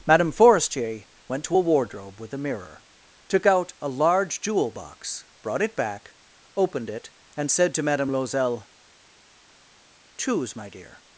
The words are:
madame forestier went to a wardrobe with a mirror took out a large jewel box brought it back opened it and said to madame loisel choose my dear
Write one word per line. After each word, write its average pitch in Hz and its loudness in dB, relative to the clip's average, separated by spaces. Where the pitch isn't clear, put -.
madame 160 6
forestier 139 4
went 139 -6
to 180 2
a 185 6
wardrobe 113 0
with 110 -10
a 139 -6
mirror 107 -8
took 190 0
out 185 2
a 147 -4
large 160 0
jewel 185 0
box 85 -14
brought 113 -2
it 214 -4
back 104 -4
opened 135 -2
it 110 -10
and 147 -4
said 175 2
to 156 -2
madame 139 0
loisel 131 -2
choose 170 -4
my 104 -14
dear 92 -18